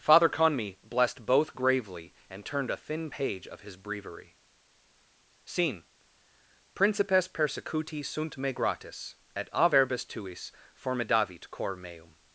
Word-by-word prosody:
Father 165 +2 +8
Conmee 130 -12 +2
blessed 125 -2 0
both 140 +4 +4
gravely 110 -10 0 0.2
and 95 +1 -12
turned 140 0 -2
a - - 0
thin 155 0 -6
page 115 -10 -4
of - - -13
his 100 -2 -12
breviary. 100 -2 -9 1.1
Scene: 140 - -1 0.9
Principes 195 -2 +4
persecuti 155 -2 -2
sunt 155 +1 -4
me 135 0 -1
gratis: - - -4 0.2
et - - -4
a 170 - +5
verbis 135 -6 +4
tuis 95 -5 -9 0.2
formidavit 115 -7 0
cor 95 - -4
meum. 85 -3 -14
130 Hz, 125 wpm, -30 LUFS, 100-155 Hz, 1.1 s, Father